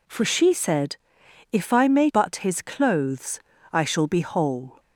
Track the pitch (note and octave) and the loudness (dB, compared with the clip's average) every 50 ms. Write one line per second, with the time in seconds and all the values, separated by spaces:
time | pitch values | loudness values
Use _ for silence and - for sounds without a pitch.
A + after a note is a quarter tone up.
0 | _ _ - - A#3 - - - E4 F#4 F4 - - - D#3+ D3 C#3+ C#3+ - _ | _ _ -4 -4 -2 -2 2 4 4 4 4 2 0 0 0 0 0 -4 -6 _
1 | _ _ _ _ _ - - - - _ - G3+ - - B3 A#3+ C4 C4+ C4+ C#4+ | _ _ _ _ _ -20 -20 -20 -12 _ -4 -4 0 2 2 4 4 4 4 4
2 | D4+ D4+ - G#3+ G#3 - - - - F#3+ F3+ - - - - - C#4 C4 G3 D3+ | 4 4 2 2 0 0 -4 -4 -4 -4 -4 -4 -8 -12 -4 0 0 2 2 0
3 | C3+ C3+ C3+ C3+ - - - - _ _ _ _ _ - - E3 D3+ - - E3 | 0 -2 -4 -6 -8 -12 -12 -12 _ _ _ _ _ -4 -2 -2 -2 0 0 -2
4 | D#3 D3+ - F3 D#3+ - - F#3 D#3 C#3+ C3 B2 B2+ C3 - _ _ _ _ | 0 0 0 -2 -2 -2 -2 -2 -2 -2 -4 -6 -10 -14 -20 _ _ _ _